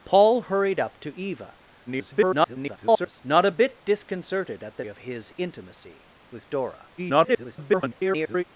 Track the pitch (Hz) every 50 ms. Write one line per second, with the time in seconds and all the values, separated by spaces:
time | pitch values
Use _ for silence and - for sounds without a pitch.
0 | _ - 185 196 208 220 240 247 196 - 190 196 196 196 190 151 120 110 - -
1 | - 151 135 180 190 196 165 117 98 - - _ - - - - - 123 127 131
2 | 127 - 139 165 233 185 185 - 156 - 120 131 135 143 - - - 214 226 -
3 | 180 - - - - 127 147 170 180 196 170 151 240 262 - - _ 196 208 202
4 | - - 190 185 165 - 190 196 180 - 110 90 104 107 - - 127 104 101 -
5 | 107 123 123 117 107 - - - 180 180 - 120 92 90 87 - - 92 80 -
6 | _ _ _ _ _ _ 127 110 - _ 147 135 127 104 - - - - - -
7 | 180 175 139 147 165 - 247 - 123 120 - - 147 139 196 185 - 131 - -
8 | 185 190 185 156 156 - - 180 180 _ -